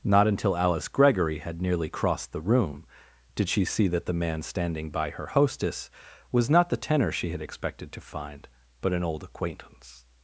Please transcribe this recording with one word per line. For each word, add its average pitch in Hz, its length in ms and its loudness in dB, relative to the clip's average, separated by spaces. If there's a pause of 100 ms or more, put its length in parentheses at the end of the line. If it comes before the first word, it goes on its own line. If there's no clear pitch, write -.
Not 101 240 6
until 98 300 2
Alice 87 300 2
Greggory 92 520 4
had 82 220 -8
nearly 87 280 0
crossed - 420 -2
the 82 100 -6
room 85 440 0 (500)
did 98 120 0
she 98 160 0
see 98 240 2
that 87 180 0
the 90 80 -2
man 82 280 0
standing 80 480 -4
by 76 220 -2
her 76 160 -10
hostess - 640 -2 (420)
was 120 180 2
not 170 200 4
the - 80 0
tenor 127 340 0
she - 180 -4
had 82 120 -6
expected - 500 -8
to - 80 -12
find 73 480 -12 (340)
but 92 120 0
an 90 100 0
old 78 200 -4
acquaintance. - 840 -10 (180)